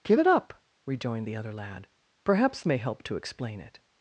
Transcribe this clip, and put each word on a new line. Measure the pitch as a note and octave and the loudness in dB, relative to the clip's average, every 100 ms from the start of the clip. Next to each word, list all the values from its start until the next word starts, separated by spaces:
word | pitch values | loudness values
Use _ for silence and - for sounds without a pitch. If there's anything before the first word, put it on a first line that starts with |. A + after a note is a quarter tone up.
"Give | - A#3 | 4 4
it | E4 | 6
up," | F4 - - _ _ | 4 0 -20 _ _
rejoined | - C3 B2 A2+ G#2+ | -8 -4 -4 -4 -6
the | |
other | A2 A2 | -6 -8
lad. | G#2+ G2+ F#2 F#2+ _ _ _ | -10 -10 -12 -16 _ _ _
"Perhaps | - G3 C4 - E3+ | 2 4 2 0 0
may | B2+ | 0
help | A#2 - | -2 -6
to | - G2 | -6 -8
explain | - - A#2+ G#2 | -8 -8 -8 -8
it." | D2 - _ _ | -14 -20 _ _